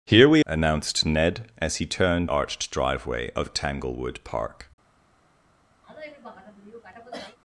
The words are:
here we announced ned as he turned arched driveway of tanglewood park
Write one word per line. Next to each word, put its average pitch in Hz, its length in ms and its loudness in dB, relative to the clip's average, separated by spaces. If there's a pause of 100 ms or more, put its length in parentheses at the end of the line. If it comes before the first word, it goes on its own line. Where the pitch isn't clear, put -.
here 117 200 10
we 151 180 6
announced 78 600 0
ned 80 520 0
as 80 180 -4
he 87 100 -4
turned 87 460 0
arched - 460 -4
driveway 65 640 -4
of 71 180 -4
tanglewood 64 720 -6
park - 460 -8 (2750)